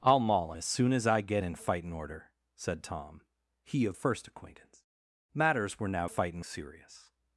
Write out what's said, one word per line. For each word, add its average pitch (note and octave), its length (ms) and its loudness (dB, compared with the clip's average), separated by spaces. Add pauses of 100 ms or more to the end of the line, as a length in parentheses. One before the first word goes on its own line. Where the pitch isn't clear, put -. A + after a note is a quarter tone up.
"I'll C3+ 160 8
maul G2 360 2
as D#2+ 100 -10
soon B2+ 260 2
as A#2+ 140 2
I A2 160 6
get G2+ 220 0
in F2 140 -4
fightin' F2 360 -2
order," D#2 420 -10 (200)
said D#2+ 300 -6
Tom D#2 380 -12 (480)
he B2+ 160 2
of F#2+ 100 -4
first - 380 -4
acquaintance. - 560 -20 (480)
Matters C#3+ 440 0
were G#2 120 -2
now F2 180 0
fightin F2 380 -2
serious. - 680 -14 (260)